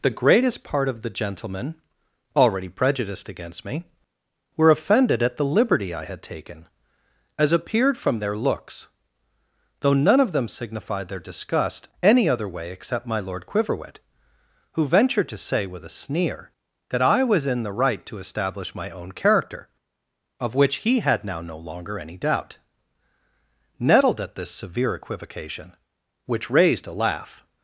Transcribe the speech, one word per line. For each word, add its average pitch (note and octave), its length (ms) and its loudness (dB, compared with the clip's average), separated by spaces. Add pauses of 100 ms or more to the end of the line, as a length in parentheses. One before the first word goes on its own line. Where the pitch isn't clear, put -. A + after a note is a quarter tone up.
The C#3 80 0
greatest G3+ 540 2
part C3+ 260 -2
of A2+ 140 -8
the A2+ 80 -4
gentlemen, G2+ 640 -4 (600)
already F#2+ 340 4
prejudiced A#2+ 600 -2
against E2+ 340 -12
me, C#3 200 -6 (760)
were D#3+ 140 6
offended E3+ 500 4
at C#3 160 2
the C#3+ 80 2
liberty C#3 480 2
I D#2+ 120 -6
had F2+ 180 -10
taken, E2 440 -12 (720)
as D3+ 140 2
appeared A3 480 0
from A#2+ 200 0
their G#2 160 -2
looks; - 520 -4 (960)
though C#3+ 120 4
none E3 260 6
of A#3+ 120 2
them C3+ 160 0
signified G#2 600 -6
their F#2+ 120 -6
disgust - 680 -4 (140)
any A3 260 6
other A2 220 0
way E2+ 220 -8
except - 340 -6
my A2+ 140 -2
Lord F#2 260 -6
Quiverwit, C3 540 -2 (720)
who D#3 160 0
ventured F#3+ 420 2
to G#2+ 80 -8
say, G#2+ 300 -2
with F2+ 180 -10
a E2+ 40 -14
sneer, C#3 640 -4 (380)
that B2 140 0
I F3+ 200 4
was G3+ 220 2
in B2 160 0
the G#2+ 120 -4
right A#2 340 0
to A2 100 -10
establish F#2+ 560 -4
my F#2 160 -6
own F2+ 220 -10
character, - 580 0 (680)
of A#2 160 -4
which C#3 220 4
he A#3+ 260 0
had A#2 240 0
now E2+ 160 -4
no E2 160 -8
longer F2 420 -10
any E2 160 -12
doubt. C3+ 420 -4 (1200)
Nettled D#3+ 440 4
at - 140 -8
this F2+ 140 -6
severe G#2 460 -4
equivocation, E2+ 800 -12 (500)
which A#2 240 -4
raised D3 380 2
a E2+ 60 -10
laugh G2 500 -4 (200)